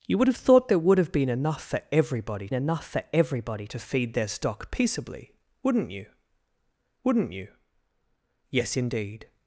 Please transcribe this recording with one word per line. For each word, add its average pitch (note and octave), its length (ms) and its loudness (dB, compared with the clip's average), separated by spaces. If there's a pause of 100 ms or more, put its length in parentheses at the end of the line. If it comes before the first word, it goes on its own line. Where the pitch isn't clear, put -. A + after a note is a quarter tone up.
"You F#3 100 0
would A#3 100 4
have B3+ 100 2
thought B3+ 300 6
there F#3+ 120 4
would F#3 180 6
have F3 140 2
been C#3 180 2
enough C#3 340 -2
for - 180 -4 (100)
everybody A2+ 640 -2
enough D3+ 320 -2
for - 260 -4
everybody A#2 560 -2
to A#2 120 -10
feed A#2+ 360 -4
their A2 140 -2
stock - 420 -6
peaceably, - 640 -6 (280)
wouldn't A3+ 280 -2
you G2 160 -12 (960)
wouldn't A3+ 280 0
you?" F#2+ 160 -10 (1040)
"Yes, A#2+ 260 -2
indeed!" A2 500 -4 (200)